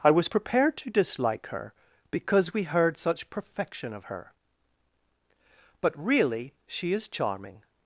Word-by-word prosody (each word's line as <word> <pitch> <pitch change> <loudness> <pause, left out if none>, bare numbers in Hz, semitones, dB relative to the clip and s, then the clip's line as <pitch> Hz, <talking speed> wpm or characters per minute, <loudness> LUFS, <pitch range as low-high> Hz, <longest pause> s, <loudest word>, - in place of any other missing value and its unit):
I 150 - +10
was 170 +2 +5
prepared 250 - +3
to 250 - -7
dislike 135 - +1
her - - -8 0.4
because 190 -3 +2
we 215 - 0
heard 165 -2 +3
such 165 0 -2
perfection 195 - -7
of 105 -3 -13
her; - - -11 1.5
but - - +2
really 140 - +2
she 175 +1 -3
is 215 +2 -2
charming. 100 +1 -4
170 Hz, 140 wpm, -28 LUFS, 125-205 Hz, 1.5 s, I